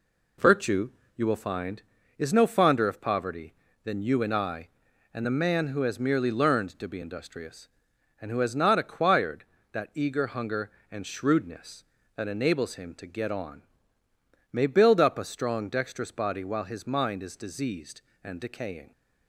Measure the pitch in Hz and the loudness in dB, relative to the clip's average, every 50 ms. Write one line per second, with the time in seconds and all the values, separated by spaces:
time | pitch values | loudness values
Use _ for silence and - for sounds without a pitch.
0 | _ _ _ _ _ _ _ - - 170 202 202 - - 101 95 107 131 - _ | _ _ _ _ _ _ _ 4 6 6 6 6 4 0 0 0 0 -4 -10 _
1 | _ _ _ - 117 110 107 98 - 104 92 90 90 92 101 - _ _ _ _ | _ _ _ -2 0 0 0 -2 -2 -4 -4 -4 -4 -6 -8 -10 _ _ _ _
2 | _ _ _ - 151 135 175 226 233 - - - 185 160 139 117 110 101 92 - | _ _ _ -6 -2 2 6 4 4 6 6 6 6 6 6 4 2 0 0 -4
3 | - 113 104 95 87 92 82 85 80 82 _ _ _ _ _ _ _ 110 104 101 | -2 -2 -2 0 -2 -4 -8 -8 -12 -14 _ _ _ _ _ _ _ -6 -6 -4
4 | 101 117 135 123 113 104 110 107 98 92 85 82 85 _ _ _ _ _ _ _ | 0 0 2 2 2 0 0 0 -2 -2 -6 -8 -12 _ _ _ _ _ _ _
5 | _ _ - 113 113 120 127 143 165 175 170 165 160 143 135 143 135 120 104 104 | _ _ -8 -6 -2 -2 0 0 0 0 0 0 -2 -2 -2 -2 -2 -2 -2 -2
6 | 127 131 139 131 123 123 113 113 143 156 139 117 101 90 - _ 107 92 101 92 | 0 0 0 2 2 0 2 2 2 4 4 2 0 -4 -8 _ -10 -10 -8 -10
7 | 87 82 90 85 - - - 85 80 80 - - - _ _ _ _ _ _ _ | -10 -10 -12 -12 -12 -14 -14 -14 -14 -14 -16 -18 -20 _ _ _ _ _ _ _
8 | _ _ _ _ 113 107 117 123 123 117 117 139 160 196 220 180 - - - - | _ _ _ _ -10 -6 0 0 0 0 2 2 4 4 4 2 0 -6 -4 0
9 | 160 180 190 147 98 80 73 - - _ _ _ _ _ - 110 104 - _ 156 | 4 4 4 4 2 -2 -6 -12 -18 _ _ _ _ _ -8 -8 -8 -6 _ -4
10 | 147 143 131 143 139 123 - 127 117 107 110 107 104 - _ _ _ _ 104 104 | -4 -2 0 -2 -4 -2 -4 -6 -4 -4 -4 -4 -6 -8 _ _ _ _ -12 -12
11 | 95 - - - - 139 156 160 104 87 82 - - - - - _ _ _ _ | -10 -10 -10 -2 2 4 4 4 2 -2 -14 -16 -16 -18 -20 -20 _ _ _ _
12 | _ _ _ - 110 104 101 104 123 156 170 143 120 - - - 90 87 85 - | _ _ _ -6 -6 -4 -4 0 2 2 2 2 0 -4 -4 -12 -14 -14 -14 -16
13 | 98 90 82 110 110 104 104 98 85 76 71 78 _ _ _ _ _ _ _ _ | -18 -12 -6 -6 -4 -2 -2 -4 -6 -8 -12 -18 _ _ _ _ _ _ _ _
14 | _ _ _ _ _ _ _ _ _ _ - 117 139 139 127 190 214 233 226 175 | _ _ _ _ _ _ _ _ _ _ 0 0 0 4 6 6 8 8 8 8
15 | 156 131 - 117 98 - - - 131 120 117 113 104 98 123 127 131 - - - | 6 4 4 -2 -8 -8 -8 -6 -4 -2 -2 -2 -4 -2 -2 -4 -4 -4 -6 -10
16 | - - - - 107 101 92 95 92 92 107 110 98 92 113 101 - 123 131 139 | -10 -8 -4 -4 -2 -2 -2 -4 -6 -6 -6 -6 -6 -6 -10 -10 -8 -4 -2 0
17 | 135 113 101 92 95 90 - _ 113 98 82 - 139 127 101 82 73 - - - | 0 -2 -2 -6 -8 -12 -12 _ -12 -12 -8 -6 -6 -6 -6 -8 -12 -16 -20 -20
18 | _ _ _ _ - 101 90 85 107 117 - - 127 104 90 78 69 69 _ _ | _ _ _ _ -14 -12 -10 -10 -10 -12 -10 -10 -10 -10 -8 -12 -14 -20 _ _
19 | _ _ _ _ _ | _ _ _ _ _